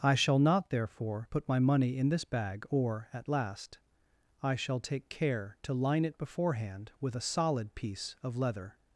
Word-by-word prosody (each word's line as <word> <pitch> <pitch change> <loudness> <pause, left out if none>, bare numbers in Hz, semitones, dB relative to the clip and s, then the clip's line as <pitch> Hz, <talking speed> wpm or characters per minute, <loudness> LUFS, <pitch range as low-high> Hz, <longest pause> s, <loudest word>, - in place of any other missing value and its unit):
"'I 140 0 +7
shall 135 +1 +6
not, 165 +7 +6
therefore, 110 -2 -3
put 150 - -3
my 130 -1 +3
money 130 -1 +5
in 135 +1 +3
this 170 0 +1
bag 105 -2 -4
or, 115 -5 0
at 120 -2 -9
last, 125 -10 -3 0.6
I 135 -1 +2
shall 130 +1 -1
take 135 +2 -5
care 115 -10 -2
to 140 - -3
line 140 +5 +3
it 160 -1 -4
beforehand 110 - -3
with 135 -3 -3
a 125 - -4
solid 135 -7 0
piece 100 -5 -6
of 125 -1 -5
leather. 110 -6 -3
130 Hz, 180 wpm, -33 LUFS, 110-140 Hz, 0.6 s, I